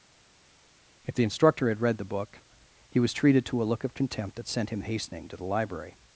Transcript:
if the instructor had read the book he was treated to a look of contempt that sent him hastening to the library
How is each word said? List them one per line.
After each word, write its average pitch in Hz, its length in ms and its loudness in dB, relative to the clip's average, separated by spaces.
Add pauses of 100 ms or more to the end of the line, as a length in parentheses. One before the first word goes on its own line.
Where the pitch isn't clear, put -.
(1040)
if - 80 -8
the 123 100 2
instructor 135 440 4
had 107 140 0
read 117 160 2
the 101 60 -8
book 101 360 -6 (500)
he 127 100 2
was 120 140 2
treated 135 320 4
to 120 160 -2
a - 20 2
look 110 200 0
of 127 100 -6
contempt 110 420 -4
that 117 120 -10
sent 113 220 -4
him 104 120 -4
hastening 90 460 -6
to 98 80 -12
the 87 80 -10
library 95 520 -4 (200)